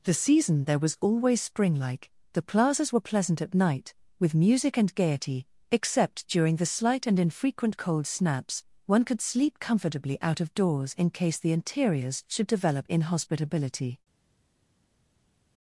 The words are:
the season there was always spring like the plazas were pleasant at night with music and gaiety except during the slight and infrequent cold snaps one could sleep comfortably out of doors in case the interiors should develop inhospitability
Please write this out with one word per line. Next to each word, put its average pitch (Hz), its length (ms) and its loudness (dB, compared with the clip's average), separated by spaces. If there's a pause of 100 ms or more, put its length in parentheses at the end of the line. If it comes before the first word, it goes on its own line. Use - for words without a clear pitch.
the 175 120 0
season 254 480 4
there 147 160 0
was 156 200 0
always 233 440 2
spring 180 340 0
like 131 320 -6 (240)
the 170 80 0
plazas 269 500 0
were 233 160 0
pleasant 185 320 0
at 156 140 -6
night 175 400 0 (240)
with 160 160 0
music 226 420 4
and 208 200 2
gaiety 143 500 -2 (240)
except - 580 0
during 160 280 2
the 165 100 0
slight 240 400 -2
and 196 140 2
infrequent 214 580 0
cold 156 320 -2
snaps - 560 -2 (220)
one 214 180 4
could 233 160 -2
sleep - 400 -2
comfortably 151 600 -2
out 165 180 0
of 160 140 -4
doors 147 400 0
in 175 160 0
case 165 280 -2
the 165 140 -2
interiors 165 760 -2
should 220 180 -2
develop 165 400 0
inhospitability 151 1120 -2 (1600)